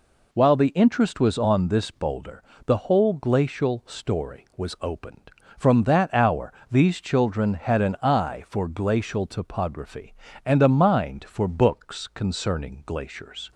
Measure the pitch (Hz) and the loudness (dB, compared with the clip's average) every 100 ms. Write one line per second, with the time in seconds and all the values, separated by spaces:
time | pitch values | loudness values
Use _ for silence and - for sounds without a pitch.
0 | _ _ _ - 135 139 139 175 233 - | _ _ _ 2 4 6 4 4 4 4
1 | 214 - 120 117 107 101 90 107 - _ | 0 2 0 2 2 2 2 0 -2 _
2 | 80 65 73 - _ - - 117 - 190 | -6 -6 -12 -20 _ -14 -2 -2 2 2
3 | 220 165 123 127 143 - 135 120 - - | 2 0 0 2 0 -2 -4 -4 -10 -10
4 | - 90 67 64 _ - 90 - 87 80 | -4 -4 -6 -14 _ -10 -8 -6 -8 -8
5 | - - - _ _ - 135 123 110 165 | -14 -20 -20 _ _ 0 2 4 2 0
6 | 185 120 117 76 62 _ _ 123 180 175 | 2 2 2 0 -8 _ _ 2 2 0
7 | - 131 123 101 107 92 - 113 98 95 | -2 0 0 0 -2 -2 0 0 0 0
8 | 131 135 82 120 - 107 87 82 101 113 | 0 0 -2 -8 -8 -6 -6 -4 -2 -2
9 | - 107 95 - 92 - 87 73 69 - | -2 -6 -6 -8 -8 -6 -6 -6 -14 -16
10 | - - - - - 143 135 135 190 160 | -18 -20 -20 -12 0 4 4 4 2 2
11 | 73 69 - - 98 82 123 - - - | -2 -10 -14 -4 -4 2 2 2 -14 -16
12 | - - 101 90 104 85 65 69 - 80 | -16 -6 -4 -4 -4 -4 -6 -14 -10 -10
13 | 69 - - - - | -10 -16 -18 -18 -18